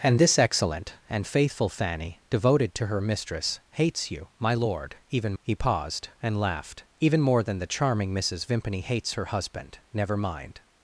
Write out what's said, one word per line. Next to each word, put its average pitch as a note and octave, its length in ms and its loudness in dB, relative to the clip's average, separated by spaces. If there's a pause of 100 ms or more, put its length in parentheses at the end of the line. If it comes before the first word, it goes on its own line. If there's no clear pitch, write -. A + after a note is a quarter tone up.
And B2+ 140 6
this E3 220 6
excellent F#2+ 540 2 (180)
and G#2 160 -2
faithful C#3+ 420 2
Fanny, E2+ 520 -4 (100)
devoted B2 440 4
to A2+ 120 -2
her G2+ 120 -2
mistress, G2+ 600 -2 (120)
hates - 380 0
you, D#2 200 -10 (100)
my A#2 160 2
lord, G2+ 420 -2 (160)
even" G#2+ 320 -2
he A2 140 0
paused E2 540 -2 (120)
and A2 160 -2
laughed F2+ 460 -4 (160)
"even D#3 220 4
more B2+ 200 4
than G2+ 160 -2
the F2 80 -4
charming G#2+ 460 0
Missus F#2+ 320 -2
Vimpany G#2 380 -2
hates - 320 -4
her G2 180 -4
husband. - 460 -6 (160)
Never G#2 240 0
mind. F#2 420 -6 (240)